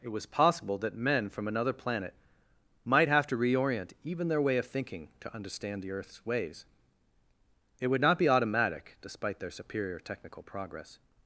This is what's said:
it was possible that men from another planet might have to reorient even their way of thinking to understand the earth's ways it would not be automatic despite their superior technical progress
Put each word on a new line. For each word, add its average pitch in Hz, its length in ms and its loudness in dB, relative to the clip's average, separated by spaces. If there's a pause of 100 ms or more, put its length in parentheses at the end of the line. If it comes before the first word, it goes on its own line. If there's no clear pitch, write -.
it 123 80 -8
was 107 160 -4
possible 147 540 2
that 101 160 -2
men 120 340 0
from 104 180 -4
another 117 260 0
planet 107 420 -4 (680)
might 143 260 6
have 147 200 4
to 135 80 0
reorient 123 560 2 (100)
even 170 280 -4
their 151 120 2
way 139 140 4
of 120 100 0
thinking 98 440 -8 (100)
to - 160 -10
understand 101 460 -6
the 95 100 -8
earth's - 340 -10
ways 110 400 -4 (1160)
it 127 60 -2
would 127 140 2
not 160 180 4
be 165 100 4
automatic 113 720 2
despite - 380 -6
their 90 120 -6
superior 95 480 -6
technical - 440 -12
progress 85 560 -10 (260)